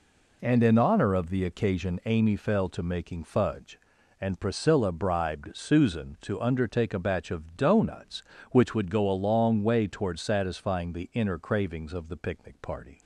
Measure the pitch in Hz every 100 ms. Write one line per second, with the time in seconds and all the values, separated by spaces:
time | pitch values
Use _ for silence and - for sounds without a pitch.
0 | _ _ _ _ 120 123 113 113 139 220
1 | 117 95 85 95 90 - 107 92 92 87
2 | 113 113 110 101 - 104 92 - 87 87
3 | 82 87 80 117 90 - - - _ _
4 | _ _ 95 92 101 - - 160 104 82
5 | 98 85 82 78 73 - - 151 127 80
6 | 67 73 - 101 117 131 120 120 113 101
7 | 95 92 - 87 80 85 139 220 101 -
8 | - - _ - - 127 117 113 92 107
9 | 101 95 101 113 113 110 104 117 104 -
10 | 98 82 - 101 95 85 104 92 87 85
11 | 90 123 104 85 - 107 98 82 76 87
12 | 80 - - 82 - - - - - -